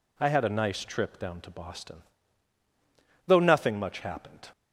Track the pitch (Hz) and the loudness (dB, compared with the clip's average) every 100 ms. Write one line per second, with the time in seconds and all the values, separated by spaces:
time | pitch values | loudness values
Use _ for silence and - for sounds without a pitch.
0 | _ _ 143 147 113 104 107 95 - - | _ _ 0 2 2 0 -2 -4 -8 -4
1 | 101 - 95 87 92 90 85 85 - 80 | -4 -4 -10 -10 -14 -14 -14 -14 -16 -20
2 | _ _ _ _ _ _ _ _ _ _ | _ _ _ _ _ _ _ _ _ _
3 | _ _ - 180 175 156 127 104 95 - | _ _ 4 6 6 4 4 -2 -6 -6
4 | 95 82 - - - _ _ | -10 -10 -14 -20 -20 _ _